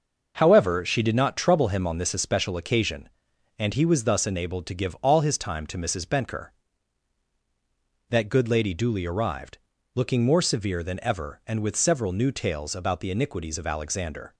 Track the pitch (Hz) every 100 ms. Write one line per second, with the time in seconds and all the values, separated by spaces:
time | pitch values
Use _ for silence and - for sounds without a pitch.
0 | _ _ _ - 165 208 95 87 90 -
1 | 110 113 135 - - 175 113 98 90 82
2 | 90 95 - 101 - 87 - 117 - 73
3 | - _ _ _ _ - 104 123 165 160
4 | 113 101 110 92 87 92 85 92 92 -
5 | 131 156 147 - - 78 78 92 80 95
6 | 82 143 117 65 - _ _ _ _ _
7 | _ _ _ _ _ _ _ _ _ _
8 | _ 117 107 135 117 117 104 85 120 104
9 | 85 90 110 69 65 - _ _ _ 123
10 | 127 123 120 170 160 123 101 90 85 90
11 | 120 104 73 - - 110 104 - - 156
12 | 101 92 131 - 101 76 76 95 92 92
13 | 95 98 139 92 80 78 80 76 76 98
14 | 85 71 64